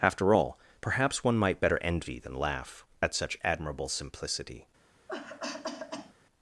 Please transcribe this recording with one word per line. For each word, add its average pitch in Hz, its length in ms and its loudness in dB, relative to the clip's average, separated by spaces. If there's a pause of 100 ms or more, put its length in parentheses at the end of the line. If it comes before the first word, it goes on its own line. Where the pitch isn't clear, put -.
After 95 300 6
all, 78 260 4 (220)
perhaps 131 440 0
one 117 160 4
might 95 200 4
better 85 220 4
envy 82 380 -2
than 64 160 -12
laugh 69 500 -4 (160)
at 85 140 0
such - 300 -2
admirable 80 420 -2
simplicity. - 800 -8 (1800)